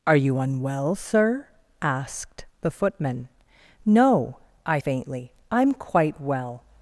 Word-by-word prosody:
"Are 160 - +7
you 135 -2 +3
unwell 135 +4 -2
sir?" 225 +7 +1 0.4
asked 135 -3 -4 0.2
the 165 - -1
footman. 135 -11 -3 0.6
"No," 225 - +5 0.3
I 160 -2 +1
faintly, 130 -2 -5 0.2
"I'm 260 +4 +4
quite 160 - 0
well." 125 -4 -5
145 Hz, 115 wpm, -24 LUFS, 130-200 Hz, 0.6 s, Are